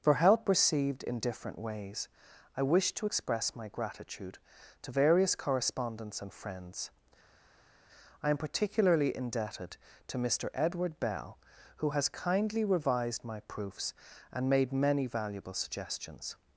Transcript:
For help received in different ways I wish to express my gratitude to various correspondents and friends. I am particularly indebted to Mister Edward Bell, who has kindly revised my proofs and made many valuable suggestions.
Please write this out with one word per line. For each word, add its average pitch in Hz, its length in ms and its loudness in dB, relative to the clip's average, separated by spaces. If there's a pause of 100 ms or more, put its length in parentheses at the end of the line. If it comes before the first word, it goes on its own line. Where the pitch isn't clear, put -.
For 147 140 6
help 196 340 6
received 139 540 2
in 120 160 -2
different 113 400 -4
ways 107 500 -6 (480)
I 135 60 2
wish 160 300 4
to - 120 -4
express - 500 -2
my 113 140 -8
gratitude 101 680 -6 (440)
to 131 100 -10
various 165 440 4
correspondents 117 880 -2
and 98 100 -8
friends. 92 580 -8 (1300)
I 147 80 0
am 147 80 4
particularly 170 760 2
indebted 110 600 -4 (300)
to - 100 -4
Mister 120 360 0
Edward 170 460 -2
Bell, 98 380 -2 (400)
who 147 140 0
has 147 180 0
kindly 214 560 0
revised 127 580 0
my 110 160 -6
proofs - 540 -8 (360)
and 131 200 -2
made 135 240 4
many 139 320 2
valuable 104 480 -6
suggestions. - 840 -8 (180)